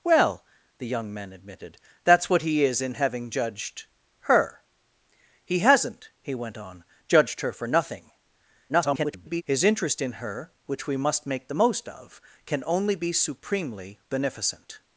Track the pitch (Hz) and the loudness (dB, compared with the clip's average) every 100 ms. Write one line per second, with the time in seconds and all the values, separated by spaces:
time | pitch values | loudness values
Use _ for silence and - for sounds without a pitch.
0 | 339 320 139 87 _ _ _ _ 120 120 | 4 4 4 0 _ _ _ _ -6 -4
1 | 110 104 98 92 95 95 85 - _ _ | -4 -8 -10 -14 -18 -14 -16 -18 _ _
2 | - 175 - 180 160 151 139 123 131 123 | 6 6 6 2 2 2 2 2 -4 -2
3 | 139 120 120 135 117 104 - - - _ | -2 -2 -6 -4 -4 -6 -12 -12 -20 _
4 | _ _ - 233 117 - _ _ _ _ | _ _ 4 4 4 -8 _ _ _ _
5 | _ _ _ _ _ 175 208 277 135 101 | _ _ _ _ _ 2 6 4 2 -8
6 | - _ - 127 117 107 98 90 - _ | -20 _ -10 -8 -8 -10 -14 -16 -20 _
7 | _ 165 131 - 131 101 117 156 156 95 | _ 4 4 -4 -6 -6 0 0 -2 -14
8 | - _ _ _ _ _ _ 156 160 143 | -14 _ _ _ _ _ _ 0 0 0
9 | 151 87 117 170 - 135 185 214 156 - | -2 -4 -8 -6 0 4 4 4 -2 -2
10 | 131 104 117 104 165 _ - 139 - 135 | -4 -4 -8 -8 -12 _ -8 -6 -2 0
11 | 143 147 143 131 - 151 240 190 - 123 | 0 -2 -4 -6 -4 0 2 0 -8 -16
12 | 117 - - _ - 143 139 175 208 185 | -20 -20 -20 _ -6 -4 0 0 0 -2
13 | 170 165 - 135 - 202 156 101 92 101 | -2 -2 -4 -6 -4 -4 -4 -8 -12 -14
14 | _ 135 139 - - - - - _ | _ -2 -2 -2 -6 -6 -20 -20 _